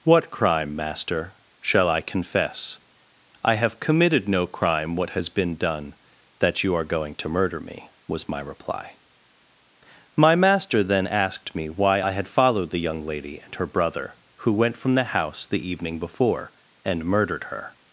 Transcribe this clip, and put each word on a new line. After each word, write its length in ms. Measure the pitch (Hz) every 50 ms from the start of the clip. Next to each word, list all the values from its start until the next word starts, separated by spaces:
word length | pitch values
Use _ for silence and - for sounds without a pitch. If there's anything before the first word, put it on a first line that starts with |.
| _
"What 280 | 160 165 165 - -
crime, 440 | - - 113 92 82 78 76 73 76
master, 600 | 78 78 78 76 - - - 87 80 80 92 - _ _ _ _ _
shall 280 | - - - 101 92
I 140 | 87 80 82
confess? 800 | 80 - - 95 85 - - 98 82 - - - - - - - _ _ _ _ _ _ _ _ _ _ _ _ -
I 100 | 113 113
have 260 | 107 117 113 - -
committed 480 | - - 156 160 170 175 160 123 92
no 200 | 101 98 92 90
crime 480 | - - - 98 87 80 78 78 82 85
what 160 | 87 90 87
has 180 | - 92 85 -
been 280 | - 101 92 87 82
done, 360 | 78 87 82 80 76 73 71 73 _ _ _ _ _ _ _ _ _
that 240 | - 87 85 - -
you 100 | 95 90
are 100 | 85 80
going 300 | 78 85 80 76 76 73
to 140 | - - 80
murder 300 | 80 90 95 87 85 76
me?" 320 | - - - - - - _ _ _
was 200 | - 82 80 -
my 120 | - 78 71
reply. 560 | 71 69 69 _ - - - - - - - _ _ _ _ _ _ _ _ _ _ _ _ _ _ _ _ _ - - - - - _ _
My 180 | - 156 160 165
master 480 | 175 190 190 196 190 - - - 110
then 240 | 98 92 98 95 92
asked 480 | - 98 104 98 95 - - _ - -
me 160 | 85 80 78
why 320 | 80 95 101 98 98 101
I 140 | 95 98
had 160 | 95 98 95 -
followed 420 | - - 131 131 117 101 90 78
the 80 | 90 87
young 260 | 82 80 80 80 76
lady 340 | 78 76 73 69 73 73 -
and 140 | - - -
her 100 | - 90
brother, 480 | 78 - 95 85 82 - 69 65 - - _ _ _ _
who 160 | - - 117
went 240 | 104 104 117 117 113
from 180 | - - 131 131
the 80 | 131
house 440 | 127 107 - 95 80 78 - - -
the 220 | - - 90 80 90
evening 300 | 90 87 87 82 82 80
before, 540 | 82 82 - - 131 113 87 67 - - _ _ _ _ _ _ _
and 200 | 95 90 82 80
murdered 460 | 87 98 107 104 - 82 71 - -
her? 240 | - - - - - _ _ _